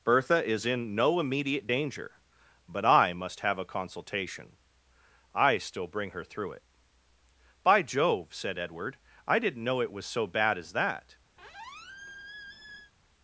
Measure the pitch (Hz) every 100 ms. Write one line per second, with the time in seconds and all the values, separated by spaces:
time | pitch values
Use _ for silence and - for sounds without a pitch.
0 | - 123 127 170 113 110 113 123 117 104
1 | 131 175 143 139 139 139 110 123 147 -
2 | 58 _ _ _ _ _ - 95 110 143
3 | 98 87 92 - 104 95 92 101 92 90
4 | - 101 92 - 62 _ _ _ _ _
5 | _ _ _ 95 139 107 - 101 87 104
6 | 101 87 80 - 92 - _ _ _ _
7 | _ _ _ _ _ _ 180 202 143 131
8 | 165 107 82 - 104 87 87 82 107 -
9 | _ - - 196 226 127 117 131 117 98
10 | - 120 104 110 107 92 82 98 185 95
11 | _ - _ _ 415 719 960 1077 1077 1077
12 | - 807 807 831 807 831 831 831 831 _
13 | _ _